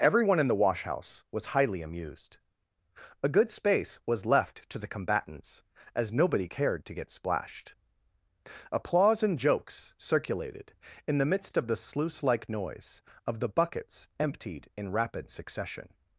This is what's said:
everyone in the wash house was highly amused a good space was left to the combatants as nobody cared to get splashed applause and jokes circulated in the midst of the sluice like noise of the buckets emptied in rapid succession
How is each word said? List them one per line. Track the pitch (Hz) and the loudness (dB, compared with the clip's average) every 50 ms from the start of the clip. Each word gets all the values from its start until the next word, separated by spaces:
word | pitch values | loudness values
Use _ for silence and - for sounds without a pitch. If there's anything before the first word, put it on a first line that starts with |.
| 135 | 4
everyone | 151 175 233 226 196 190 165 | 6 6 6 4 6 4 4
in | 139 | 4
the | 127 110 | 4 4
wash | 98 101 95 90 - | 6 6 4 4 2
house | - 90 67 62 - - - - _ _ | -4 -6 -6 -6 -6 -14 -16 -18 _ _
was | - 107 - - - | -6 -6 -6 0 2
highly | 139 139 120 98 87 80 | 2 4 4 0 -4 -4
amused | 78 82 87 82 76 69 - - - - _ _ _ _ _ _ _ _ _ _ _ _ - - - - _ | -6 -6 -6 -8 -8 -10 -14 -18 -20 -20 _ _ _ _ _ _ _ _ _ _ _ _ -20 -20 -20 -6 _
a | - 151 | -2 2
good | 135 190 226 226 | 4 4 4 4
space | - - - 208 196 117 82 - - - _ | 0 0 2 4 4 4 2 -4 -8 -8 _
was | - 120 107 98 | 0 0 0 4
left | 107 135 135 101 - - - - _ | 4 4 4 4 0 -10 -20 -14 _
to | - 107 | -8 -8
the | 107 | -8
combatants | - - 104 95 95 104 104 - - 78 73 - - - - _ _ _ - - - _ | -6 -6 -6 -2 0 0 0 0 -4 -14 -14 -14 -16 -18 -18 _ _ _ -20 -20 -4 _
as | - 117 104 | -2 -2 0
nobody | 110 127 170 175 135 101 92 | 2 2 4 4 4 0 0
cared | 87 - - 143 127 95 78 - | -2 -2 0 0 0 0 -2 -6
to | - 87 | -8 -8
get | 85 76 - | -8 -8 -8
splashed | - - - 90 87 69 - - - - - - - _ _ _ _ _ _ _ _ _ _ _ _ _ _ - - - - - | -10 -6 -2 0 0 0 -2 -6 -16 -16 -16 -18 -20 _ _ _ _ _ _ _ _ _ _ _ _ _ _ -20 -18 -18 -10 -6
applause | - - - - - 175 196 214 226 208 | -6 -4 -2 2 4 6 6 6 4 4
and | 220 208 180 | 2 0 0
jokes | 127 120 147 127 - - - - - - - _ | 2 2 2 2 2 0 -8 -12 -12 -12 -14 _
circulated | _ - - 160 151 135 - 113 90 78 65 - - - - _ _ - - - - _ | _ -2 0 0 0 2 0 -2 -2 -2 -6 -8 -12 -18 -18 _ _ -20 -20 -20 -10 _
in | - 147 | -2 2
the | 143 139 | 2 2
midst | 147 180 196 - - - | 2 2 0 -2 -2 -2
of | 170 120 | -2 0
the | 113 113 | 0 -2
sluice | - - - - 143 156 165 - - - | -2 -2 -6 -2 -2 -2 -2 -4 0 2
like | 131 120 113 - | 2 2 2 0
noise | - 107 107 95 76 - - - - - - _ - - - _ | -6 -4 -4 -4 -6 -8 -10 -14 -16 -16 -18 _ -20 -20 -8 _
of | - 117 110 | -6 -4 -2
the | 123 110 | -4 0
buckets | - 160 170 165 - - - _ - - - _ _ | 2 2 2 2 -2 -8 -8 _ -14 -14 -14 _ _
emptied | - 156 147 135 - - 104 82 71 - - _ | -2 -2 -2 -2 -6 -8 -8 -8 -8 -12 -14 _
in | - 104 95 | -8 -6 -2
rapid | 92 107 117 113 - 85 73 | 0 -2 -2 -2 -4 -10 -8
succession | - - - - - - - 98 - - - - - - _ _ _ _ | -8 -12 -12 -10 -8 -6 -6 -6 -6 -8 -12 -14 -16 -20 _ _ _ _